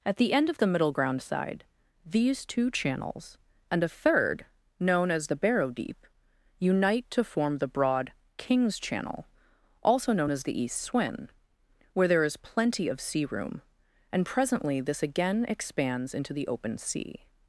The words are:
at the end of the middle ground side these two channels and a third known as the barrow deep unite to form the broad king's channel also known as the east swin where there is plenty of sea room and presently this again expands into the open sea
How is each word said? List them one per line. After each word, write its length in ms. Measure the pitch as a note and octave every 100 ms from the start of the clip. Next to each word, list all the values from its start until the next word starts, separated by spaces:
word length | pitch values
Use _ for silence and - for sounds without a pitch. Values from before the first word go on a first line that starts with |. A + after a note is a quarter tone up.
at 140 | - G3
the 160 | A#3+
end 160 | C#4 D#4+
of 80 | D#4
the 100 | G#3
middle 240 | F3 D#3
ground 300 | C#3+ C3 C3
side 420 | - C#3 C3+ - - _ _ _
these 400 | E3 A3 B3 C4+
two 260 | - - B3
channels 680 | - - C3 - - - - _ _ _
and 140 | F3
a 40 | E3
third 580 | - D4+ C#4 G2 D2+ - _ _ _
known 320 | F#3 F3+ F3+
as 160 | D#3+ D3+
the 80 |
barrow 340 | C#3+ G3+ A#3+ C3
deep 380 | B2 - - - _ _ _ _ _
unite 520 | F3+ F#3+ G3 A#3 -
to 120 | -
form 360 | A3 - D3 C#3+
the 80 | C3+
broad 440 | C#3 C3+ C3 C3 _ _ -
king's 420 | - B3+ A#3 -
channel 480 | - G#2+ - - - _ _ _ _ _
also 280 | - B3+ -
known 200 | G#3 D3
as 140 | C#3
the 140 | C#3+ -
east 220 | A#2+ -
swin 480 | - A#3+ F3 - - _ _ _ _ _ _
where 160 | - F3+
there 160 | E3+
is 140 | D3+ -
plenty 500 | - - A#3 A#3 D#3
of 120 | C3+
sea 260 | - D#3 C#3+
room 340 | G2+ E2 - _ _ _ _ _
and 140 | F#3
presently 560 | F3+ - C4 B3 D3 C3+
this 220 | C3+ D3
again 420 | D3 C#3+ F3+ G#3 A#3
expands 680 | G#3+ - - C3+ B2 C3
into 180 | - C#3
the 160 | C#3+ -
open 300 | A#2+ A2+ A2+
sea 480 | - - - - _ _